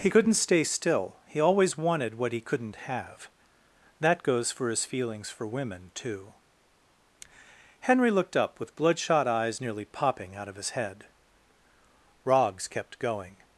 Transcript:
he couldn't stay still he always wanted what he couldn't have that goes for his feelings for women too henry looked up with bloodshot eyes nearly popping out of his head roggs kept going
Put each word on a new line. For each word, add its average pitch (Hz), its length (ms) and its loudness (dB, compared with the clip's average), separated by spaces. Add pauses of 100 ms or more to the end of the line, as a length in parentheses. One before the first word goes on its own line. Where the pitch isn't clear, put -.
he 202 80 2
couldn't 214 280 6
stay 170 280 2
still 127 540 -2 (100)
he 147 140 -4
always 185 360 4
wanted 156 380 -2
what 120 160 -2
he 117 80 -4
couldn't 117 380 -6 (100)
have - 420 -10 (680)
that 170 240 2
goes 120 300 0
for 123 160 -2
his 110 160 -2
feelings 113 440 -6
for - 160 -10
women 107 480 -8
too 104 420 -10 (1500)
henry 254 280 4
looked 190 280 2
up - 240 0
with - 160 -10
bloodshot 156 500 2
eyes 113 320 0
nearly 107 260 -6
popping 101 520 -2
out 101 100 -8
of 98 80 -14
his 98 140 -8
head 104 380 -6 (1160)
roggs 127 460 4
kept - 300 -8
going 101 440 -6 (140)